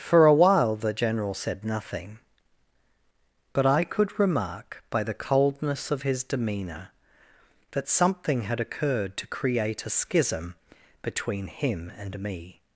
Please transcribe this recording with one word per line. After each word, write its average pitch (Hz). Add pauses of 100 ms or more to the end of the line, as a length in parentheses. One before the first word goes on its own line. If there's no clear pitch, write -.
"For 165
a 151
while 151
the 110
General 110
said 95
nothing, 107 (1300)
but 135
I 143
could -
remark, 110
by 110
the 107
coldness 139
of 139
his 131
demeanour, 98 (840)
that -
something 175
had 113
occurred 113
to -
create 113
a 110
schism 87 (460)
between 98
him 90
and 98
me. 92 (140)